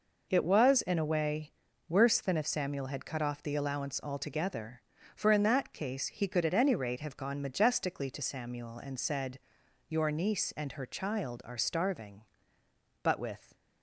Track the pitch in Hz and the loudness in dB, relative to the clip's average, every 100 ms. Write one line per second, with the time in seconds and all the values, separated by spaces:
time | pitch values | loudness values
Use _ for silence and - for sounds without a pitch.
0 | _ _ _ 180 - 196 254 277 - 170 | _ _ _ 0 4 6 6 4 2 0
1 | 156 156 151 151 156 _ _ _ _ 175 | 2 0 0 -2 -6 _ _ _ _ 4
2 | 233 - - 170 147 156 139 143 131 135 | 6 4 2 0 0 -2 -2 -2 -4 -6
3 | - 156 147 143 151 147 143 143 139 - | -4 -2 -2 -2 -2 0 0 -2 -4 -6
4 | - 139 151 147 185 123 110 127 _ _ | -6 -6 -4 -2 -2 -4 -8 -14 _ _
5 | - - 214 208 208 262 - - 139 135 | -20 0 4 4 4 2 0 -8 -6 -4
6 | - - 196 185 156 185 285 160 123 123 | -8 -4 0 2 2 4 4 4 0 -2
7 | 147 - 139 143 139 - 226 - 180 - | -6 -6 -6 -4 -4 4 4 4 -4 -4
8 | 135 - 131 135 120 120 117 117 135 131 | -6 -4 -6 -6 -6 -6 -8 -8 -8 -6
9 | - 139 135 127 _ _ _ _ _ 156 | -2 -2 -2 -6 _ _ _ _ _ 0
10 | 156 151 196 214 - - 143 - 131 - | 2 2 0 0 -2 -4 -6 -6 -8 -4
11 | 196 220 135 120 - 120 - 165 190 160 | -2 -2 -2 -6 -8 -4 -2 0 0 -2
12 | 104 101 113 _ _ _ _ _ _ _ | -8 -14 -20 _ _ _ _ _ _ _
13 | - 123 117 101 - _ _ _ | -2 0 -2 -6 -14 _ _ _